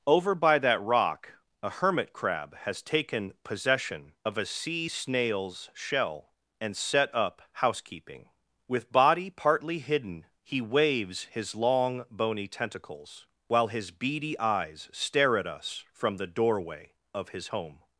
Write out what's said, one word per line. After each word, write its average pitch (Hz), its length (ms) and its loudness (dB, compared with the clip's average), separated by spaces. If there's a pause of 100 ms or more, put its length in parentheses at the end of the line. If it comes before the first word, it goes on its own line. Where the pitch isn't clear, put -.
Over 175 260 4
by 156 260 4
that 120 220 4
rock 101 520 2 (280)
a 104 80 -2
hermit 170 420 0
crab 78 440 -4
has - 260 -6
taken 123 520 -2 (100)
possession 95 680 -2 (120)
of 107 120 -2
a 104 100 0
sea 165 420 -6
snail's 110 880 -2
shell, 92 580 -4 (280)
and 107 160 -4
set - 380 0
up 104 280 0 (100)
housekeeping; - 800 -4 (360)
with 123 260 -4
body 165 380 6
partly 156 480 0
hidden 113 480 -4 (160)
he 135 200 -4
waves 117 600 2
his - 300 -8
long 127 560 0
bony 107 380 -2
tentacles, - 760 -10 (220)
while 117 200 4
his 101 220 -6
beady 147 480 -6
eyes 92 540 -2
stare 139 440 2
at 92 100 -2
us - 460 -10
from 104 240 -2
the 95 100 -4
doorway 87 680 -2 (200)
of 95 160 -6
his 92 180 -10
home. 80 340 -8 (200)